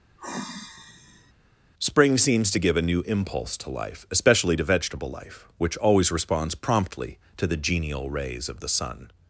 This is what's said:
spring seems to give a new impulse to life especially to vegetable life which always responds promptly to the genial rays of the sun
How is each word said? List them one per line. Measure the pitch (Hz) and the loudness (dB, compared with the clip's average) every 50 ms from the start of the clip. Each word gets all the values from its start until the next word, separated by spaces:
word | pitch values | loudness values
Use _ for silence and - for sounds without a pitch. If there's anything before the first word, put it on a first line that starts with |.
| _ _ _ _ - - - - - - - 208 - - - - - - - - - - - - - - _ _ _ _ _ _ _ _ _ _ | _ _ _ _ -14 -10 -8 -8 -8 -10 -12 -14 -14 -16 -18 -20 -20 -20 -20 -20 -20 -20 -20 -20 -20 -20 _ _ _ _ _ _ _ _ _ _
spring | - - - 151 143 139 131 | -6 2 6 6 6 6 6
seems | 127 - 147 120 110 110 101 | 4 4 4 2 2 2 0
to | - | 0
give | 107 87 87 78 | 2 2 2 2
a | 82 | 2
new | 82 85 87 87 | 2 2 0 0
impulse | - - 110 101 95 - 71 65 57 - - | 0 -2 -2 -2 -2 -2 -4 -6 -6 -6 -10
to | - - 67 | -10 -10 -10
life | 65 60 53 50 - - - _ | -8 -8 -8 -8 -10 -16 -12 _
especially | - - - 127 117 - - 87 85 | -4 4 6 6 6 6 4 2 2
to | 78 | 2
vegetable | 78 73 95 87 - - - 69 71 65 | 2 2 2 2 2 -4 -6 -8 -8 -8
life | - - - - - - - - _ | -8 -12 -14 -16 -20 -20 -20 -20 _
which | _ 85 85 - | _ -2 -2 -2
always | - - 107 104 98 90 - | 2 4 6 6 6 6 4
responds | 87 80 - - 87 80 78 80 | 0 -2 -2 0 -2 -2 0 -4
promptly | - - - - 120 110 92 - - - 62 64 - _ _ _ _ | -6 -6 -2 2 2 2 2 0 -6 -10 -10 -10 -10 _ _ _ _
to | - 101 | -4 -2
the | 82 85 | -2 0
genial | 78 76 87 87 85 78 73 73 67 65 69 | -2 0 0 0 0 0 -2 -4 -4 -6 -4
rays | 71 71 69 64 62 60 60 - | -4 -4 -4 -6 -8 -8 -10 -10
of | - - | -10 -8
the | - - | -6 -4
sun | - - - 62 - - 62 - - _ _ | -4 -4 -4 -6 -8 -12 -16 -20 -20 _ _